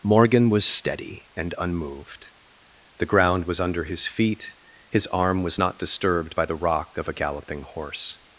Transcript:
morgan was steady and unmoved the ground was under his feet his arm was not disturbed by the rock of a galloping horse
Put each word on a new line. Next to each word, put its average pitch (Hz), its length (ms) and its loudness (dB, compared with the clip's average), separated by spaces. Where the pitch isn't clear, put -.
morgan 117 460 6
was 104 160 4
steady - 680 -4
and 82 240 -6
unmoved 80 720 -6
the - 80 -2
ground 90 400 4
was 87 140 -2
under 87 240 -2
his 82 240 -4
feet - 480 -2
his - 180 0
arm 92 360 0
was 87 160 -2
not 92 220 0
disturbed 85 580 -2
by 82 100 2
the 82 100 -4
rock 80 420 -2
of 82 100 -6
a 78 60 -6
galloping 73 500 -6
horse - 560 -8